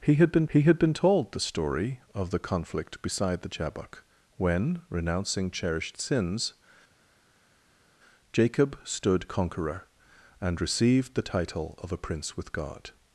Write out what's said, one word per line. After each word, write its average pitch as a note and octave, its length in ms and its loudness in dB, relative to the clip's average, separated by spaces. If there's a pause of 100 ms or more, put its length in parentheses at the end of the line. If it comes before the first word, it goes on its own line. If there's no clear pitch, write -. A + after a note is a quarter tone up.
He D3+ 140 4
had E3 160 6
been D#3+ 160 4
he D3 140 6
had E3 160 6
been D#3+ 160 4
told F3+ 400 2
the D#2 60 -6
story E2+ 600 -2 (140)
of F#2 160 -4
the F2+ 100 -2
conflict - 640 -6
beside F#2 400 -2
the - 80 -10
Jabbok, - 560 -8 (300)
when, G2+ 540 0
renouncing F2+ 600 -2
cherished D#2+ 500 -4
sins, G#2 540 -2 (1800)
Jacob C#3 500 2
stood - 440 0
conqueror, E2+ 600 -4 (540)
and F2 180 -2
received A#2+ 540 2
the - 80 -2
title E2 560 -4
of F2+ 140 -10
a F2+ 80 -4
prince - 360 -8
with - 160 -10
God. C#2 400 -10 (240)